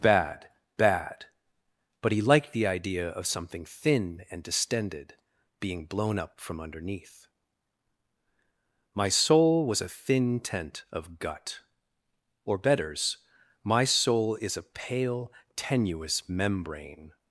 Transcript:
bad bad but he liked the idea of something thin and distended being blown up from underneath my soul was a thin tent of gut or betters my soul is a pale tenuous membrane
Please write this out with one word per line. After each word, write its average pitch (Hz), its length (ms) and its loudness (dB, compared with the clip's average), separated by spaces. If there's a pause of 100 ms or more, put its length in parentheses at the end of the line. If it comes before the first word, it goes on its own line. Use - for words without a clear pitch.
bad 92 480 4 (280)
bad 92 500 2 (720)
but 113 100 2
he 107 100 2
liked 143 320 4
the 110 120 2
idea 92 440 -2
of 90 180 -6
something 85 380 -6
thin 95 640 0
and 87 100 -10
distended 87 760 -4 (440)
being 90 260 -4
blown 104 320 0
up 82 220 -6
from 82 200 -8
underneath 80 680 -10 (1700)
my 101 140 2
soul 160 580 4
was 110 120 0
a 92 80 -4
thin 123 520 0
tent 85 520 -8
of 82 280 -10
gut - 400 -8 (840)
or 104 120 0
betters 92 600 0 (440)
my 113 220 4
soul 113 520 2
is 104 200 -4
a 87 60 -8
pale 123 680 -4 (240)
tenuous 87 720 0
membrane 82 840 -4 (180)